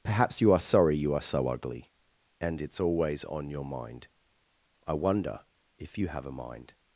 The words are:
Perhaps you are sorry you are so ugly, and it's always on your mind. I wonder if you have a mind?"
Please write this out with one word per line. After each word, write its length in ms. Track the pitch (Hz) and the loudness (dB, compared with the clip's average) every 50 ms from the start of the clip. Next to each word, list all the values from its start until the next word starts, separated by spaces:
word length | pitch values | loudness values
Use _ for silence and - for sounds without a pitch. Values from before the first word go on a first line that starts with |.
| _ | _
Perhaps 380 | - 107 113 123 - - - | -2 2 2 2 2 4 4
you 100 | 113 107 | 6 6
are 80 | 95 85 | 6 6
sorry 380 | - - - 101 87 78 76 | 6 6 6 6 6 6 4
you 160 | 73 73 73 71 | 2 0 0 0
are 80 | 73 | 0
so 260 | - - - 71 64 | -2 0 0 0 0
ugly, 440 | 64 64 64 - 64 60 60 - _ _ _ _ _ _ _ _ _ _ _ | 0 -2 -4 -6 -8 -8 -10 -14 _ _ _ _ _ _ _ _ _ _ _
and 220 | - 85 82 76 | -6 -6 -4 -6
it's 180 | 76 73 - - | -8 -8 -4 -2
always 440 | 95 85 85 82 82 78 73 71 - | 0 0 2 2 0 0 -2 -4 -6
on 240 | - - 78 73 71 | -8 -8 -8 -6 -6
your 160 | 71 71 69 | -6 -8 -6
mind. 420 | 69 67 64 58 57 60 62 - - _ _ _ _ _ _ _ _ _ _ _ _ _ _ _ | -6 -8 -8 -8 -10 -12 -16 -18 -20 _ _ _ _ _ _ _ _ _ _ _ _ _ _ _
I 60 | - 78 | -4 -2
wonder 480 | 76 78 95 98 104 92 62 50 - - _ _ _ _ _ _ | 0 2 2 2 2 0 -4 -8 -8 -14 _ _ _ _ _ _
if 200 | _ - - - | _ -16 -12 -6
you 100 | 107 98 | -6 -4
have 180 | 80 73 71 65 | -4 -4 -8 -8
a 60 | 67 | -8
mind?" 420 | 65 64 62 60 60 58 62 62 _ _ _ _ _ | -10 -10 -10 -12 -12 -14 -16 -20 _ _ _ _ _